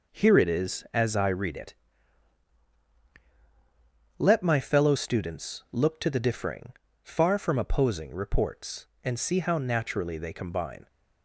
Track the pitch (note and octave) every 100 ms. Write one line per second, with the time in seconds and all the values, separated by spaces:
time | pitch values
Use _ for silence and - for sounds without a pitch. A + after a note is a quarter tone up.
0 | _ - G#3+ F#3 F2 E2+ F#2+ - - A#2
1 | A2+ G#2+ G2 F#2 G2 C#2 - _ _ _
2 | _ _ _ _ _ _ _ _ _ _
3 | _ - _ _ _ _ _ _ _ _
4 | _ _ E3 A3+ F3+ D3 - C#3+ D3 C#3
5 | - A#2 E2+ D#2+ - - _ A2+ D3+ -
6 | D#3+ C3+ A#2+ - F2 G#1 - - _ _
7 | - - E3+ G3+ - C3+ G#2+ - C3 F2
8 | D2 D#2+ G2+ C3 G2 - - - - _
9 | - A#2+ - F3+ E3+ E3 B2+ A#2 A2+ G#2
10 | F2 D#2+ E2 - F2+ F2+ D#2 G1+ - _
11 | _ _